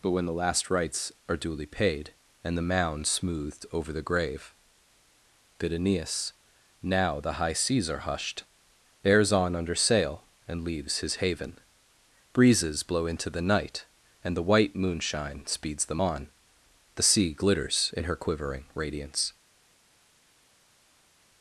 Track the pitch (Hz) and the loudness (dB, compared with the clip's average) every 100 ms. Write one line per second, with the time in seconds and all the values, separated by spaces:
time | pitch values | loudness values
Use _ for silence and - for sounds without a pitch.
0 | 95 90 87 82 87 87 - 92 82 - | 2 0 0 0 0 0 0 0 0 -4
1 | - - - 85 82 76 73 - 104 73 | -8 -12 -6 -4 -4 -6 -10 0 0 0
2 | 76 _ _ _ 87 87 85 92 85 76 | -8 _ _ _ -4 -2 0 0 0 -2
3 | 78 - 92 82 73 - - 85 78 78 | -4 -2 -2 -4 -6 -10 -6 -6 -4 -8
4 | 73 87 78 67 - _ _ _ _ _ | -2 -2 -2 -6 -14 _ _ _ _ _
5 | _ _ _ _ _ _ 85 85 92 92 | _ _ _ _ _ _ -4 0 2 2
6 | 76 - - _ _ _ _ _ 90 92 | -2 -6 -8 _ _ _ _ _ 0 2
7 | 90 73 78 76 82 80 - 131 82 71 | 2 0 -4 -2 -2 -2 0 0 0 -4
8 | 73 73 - - - _ _ _ _ _ | -4 -6 -6 -10 -16 _ _ _ _ _
9 | 98 104 101 98 90 85 85 85 - 113 | 4 6 6 4 4 0 -2 0 4 4
10 | 76 80 _ _ - 85 85 78 71 - | 2 -4 _ _ -8 -6 -4 -6 -6 -6
11 | 80 - 92 85 - - _ _ _ _ | -4 -2 -2 -2 -8 -12 _ _ _ _
12 | _ _ _ - 123 107 82 76 - 85 | _ _ _ 8 8 8 2 -4 -2 -2
13 | 85 82 - 85 90 101 73 - - _ | 0 -4 -4 -2 2 2 0 -12 -16 _
14 | _ _ - 87 87 107 110 - 95 82 | _ _ -4 -2 4 4 4 0 -2 -2
15 | - 78 73 73 - - 78 73 - 80 | -4 -4 -6 -8 -8 -6 -6 -6 -4 0
16 | 95 78 76 _ _ _ _ _ _ - | 0 -2 -8 _ _ _ _ _ _ 0
17 | - - 87 71 95 90 - - - - | 2 4 2 2 2 2 0 -2 -2 -4
18 | 80 82 - 76 71 67 - - 76 73 | -4 -4 -4 -4 -6 -8 -10 -8 -6 -6
19 | 71 - - - _ _ _ _ _ _ | -6 -4 -6 -8 _ _ _ _ _ _
20 | _ _ _ _ _ _ _ _ _ _ | _ _ _ _ _ _ _ _ _ _
21 | _ _ _ _ | _ _ _ _